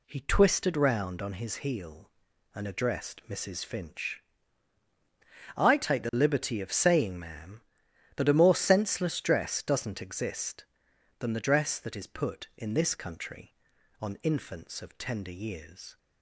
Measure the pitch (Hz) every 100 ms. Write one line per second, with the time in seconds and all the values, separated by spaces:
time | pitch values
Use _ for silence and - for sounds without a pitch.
0 | _ 139 - - 196 - 190 156 143 113
1 | 92 90 101 92 113 - 139 113 85 76
2 | - _ _ _ _ 101 101 98 123 90
3 | - - - 101 - 90 - 113 82 -
4 | - - _ _ _ _ _ _ _ _
5 | _ _ _ - - - 175 294 - 131
6 | 113 120 147 143 - 110 95 - 175 170
7 | 107 90 82 76 82 107 _ _ _ _
8 | _ - 139 147 180 175 - 190 214 -
9 | 175 - - 131 82 - - 143 110 98
10 | 95 - 113 - - - _ _ _ _
11 | _ _ 117 113 135 147 147 - 113 104
12 | - - 123 87 - - 107 117 165 -
13 | 87 85 - - - _ _ _ _ _
14 | 104 101 160 151 - 85 - - 90 _
15 | - 113 90 90 107 87 80 90 - -
16 | _ _